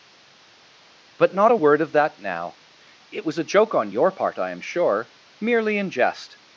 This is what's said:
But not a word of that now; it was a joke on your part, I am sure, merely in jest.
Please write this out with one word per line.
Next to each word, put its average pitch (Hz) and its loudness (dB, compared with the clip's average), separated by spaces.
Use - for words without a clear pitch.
But 170 2
not 214 4
a 240 4
word 151 4
of 147 -2
that 151 0
now; 87 -8
it - -10
was 156 -4
a 156 -4
joke 214 2
on 113 0
your 131 0
part, 101 -4
I 92 -4
am 90 -10
sure, 120 -2
merely 220 0
in 196 -4
jest. 120 -2